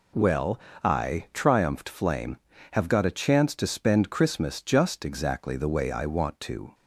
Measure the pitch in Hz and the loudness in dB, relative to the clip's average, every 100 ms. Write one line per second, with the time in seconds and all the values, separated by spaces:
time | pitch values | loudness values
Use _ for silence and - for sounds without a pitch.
0 | _ - 104 73 73 120 - - 95 67 | _ 2 2 2 -2 -4 -10 -4 0 0
1 | 58 80 - - 151 120 82 69 - - | -2 -6 -8 -2 2 4 2 -2 -10 -4
2 | 92 69 58 - _ - - - 87 110 | -2 -2 -6 -10 _ -20 -4 -4 0 2
3 | 92 - - 143 147 - 101 - 113 107 | 2 -2 2 4 2 0 -4 0 2 4
4 | 101 - 156 - 76 - - 131 180 - | 2 0 0 0 -4 -6 0 2 2 -2
5 | 76 71 76 65 - 65 76 76 65 60 | -8 -4 -4 -2 -6 -4 -2 0 -2 -4
6 | 73 80 76 - - 57 - _ | -4 -2 -4 -6 -10 -10 -10 _